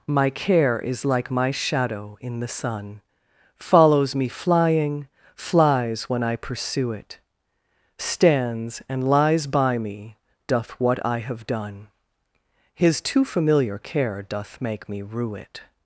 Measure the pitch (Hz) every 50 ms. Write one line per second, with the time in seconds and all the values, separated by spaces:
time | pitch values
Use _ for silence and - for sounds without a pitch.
0 | _ - 147 143 139 135 135 - - - 190 170 147 127 117 110 - 127 127 -
1 | - 139 131 123 123 - 131 127 127 131 135 - - - 156 135 127 117 110 101
2 | 104 104 104 _ - 123 120 117 120 117 - - - 123 113 104 104 101 104 107
3 | _ _ _ _ _ _ _ _ _ _ _ _ - - - 170 160 156 151 143
4 | 139 131 - 139 131 123 - - - 180 175 170 165 165 160 156 151 147 147 147
5 | 143 _ _ _ _ - _ - - - - 170 156 151 139 127 120 117 113 107
6 | - - 127 120 120 117 117 117 - - 127 - - - - 143 131 120 110 98
7 | - _ - _ _ _ _ _ _ _ _ _ _ _ _ _ _ _ _ -
8 | - - - - - 170 147 135 123 120 117 113 113 117 - - - - 135 131
9 | 131 131 139 143 151 156 160 165 147 139 135 143 135 131 123 120 110 104 101 104
10 | 104 113 107 _ _ _ _ _ _ - 127 117 117 - - _ 123 123 123 -
11 | - 120 120 117 110 120 120 113 110 - 117 110 104 104 101 101 107 _ _ _
12 | _ _ _ _ _ _ _ _ _ _ _ _ _ _ _ - 175 170 156 -
13 | _ - - 269 269 - - 180 156 156 151 143 131 107 98 107 - - - 151
14 | 131 113 98 98 98 _ 107 104 101 - - - 131 117 110 104 - - 101 101
15 | 101 101 110 117 120 113 104 104 107 _ - - - _ _ _ _